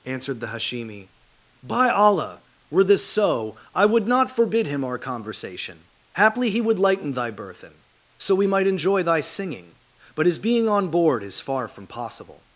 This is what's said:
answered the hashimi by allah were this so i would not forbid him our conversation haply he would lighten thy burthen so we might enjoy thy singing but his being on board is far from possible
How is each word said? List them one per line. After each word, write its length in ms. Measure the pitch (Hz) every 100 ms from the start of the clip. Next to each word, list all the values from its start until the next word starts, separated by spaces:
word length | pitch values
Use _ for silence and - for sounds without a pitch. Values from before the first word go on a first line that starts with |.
answered 340 | 127 131 135 120
the 80 | 110
hashimi 640 | 113 - 123 113 104 95 _ _ _ _ _
by 260 | 127 226 254
allah 520 | 190 208 190 104 90 _ _ _
were 140 | 170
this 220 | 190 202
so 500 | - 214 196 127 110 - -
i 100 | 170
would 220 | 208 226 202
not 280 | 254 247
forbid 320 | 233 214 220 170
him 160 | 143
our 140 | 131 123
conversation 880 | 135 120 107 104 104 92 - 82 82 _ _
haply 340 | - 214 226 247
he 120 | 208
would 180 | 226 190
lighten 340 | 190 196 147
thy 160 | 127 120
burthen 460 | 107 98 87 85 76 _ _ _ _
so 180 | -
we 120 | 190 196
might 200 | 196 196
enjoy 360 | 190 165 196
thy 160 | 170 160
singing 560 | 139 - 196 104 87 _ _ _ -
but 100 | -
his 140 | 170 147
being 280 | 214 240 226
on 220 | 208 185
board 340 | 165 165 120
is 160 | 101 -
far 280 | - 135 117
from 200 | - 98
possible 560 | 117 117 - - 73 _